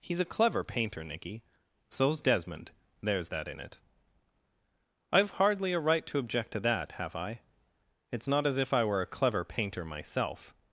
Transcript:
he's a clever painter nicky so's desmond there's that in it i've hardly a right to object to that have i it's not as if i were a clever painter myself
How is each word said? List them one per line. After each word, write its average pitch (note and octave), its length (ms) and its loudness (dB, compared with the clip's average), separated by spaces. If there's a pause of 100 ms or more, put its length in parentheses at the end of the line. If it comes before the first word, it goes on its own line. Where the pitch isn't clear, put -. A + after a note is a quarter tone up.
he's F3 180 -4
a F3+ 60 2
clever E3 380 2
painter A2 400 -4
nicky E2 400 -8 (440)
so's D3 340 0
desmond F2+ 500 0 (320)
there's G2 260 0
that D#2 220 -6
in - 100 -10
it - 220 -14 (1300)
i've G3 200 4
hardly F#3+ 420 2
a E3+ 80 0
right D#3+ 260 2
to C#3+ 120 -2
object A#2+ 340 -2
to G#2 80 -2
that G2 320 0
have E2+ 240 -6
i G2 240 -6 (720)
it's A#2+ 160 -4
not C#3+ 180 4
as C3+ 120 2
if C3+ 140 0
i A#2+ 120 4
were G2+ 160 2
a F2+ 60 -2
clever G#2+ 360 2
painter G2 400 -4
myself D#2 720 -6 (180)